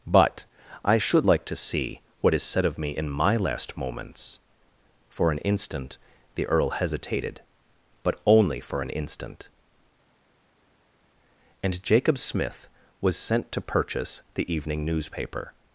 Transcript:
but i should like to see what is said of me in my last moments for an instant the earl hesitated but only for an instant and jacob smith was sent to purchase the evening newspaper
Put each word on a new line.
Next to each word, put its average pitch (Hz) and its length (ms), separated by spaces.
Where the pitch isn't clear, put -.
but 87 400
i 107 140
should 131 300
like 90 220
to 85 100
see 64 440
what 85 140
is 78 80
said - 220
of 80 140
me 73 180
in 76 120
my 76 280
last 73 400
moments 60 640
for 82 240
an 73 60
instant 80 600
the 80 100
earl 76 240
hesitated 76 680
but - 200
only 101 360
for 69 220
an 67 100
instant - 580
and 90 180
jacob 131 340
smith - 520
was 95 180
sent - 320
to - 100
purchase - 640
the 85 180
evening 76 320
newspaper 76 680